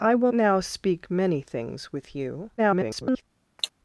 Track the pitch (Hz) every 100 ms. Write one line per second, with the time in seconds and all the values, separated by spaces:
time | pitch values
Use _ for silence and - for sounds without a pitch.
0 | 214 240 247 233 214 190 - - 190 170
1 | - 185 190 151 139 127 117 131 - 143
2 | - 143 131 127 214 - 214 185 113 110
3 | - 262 _ _ _ - - _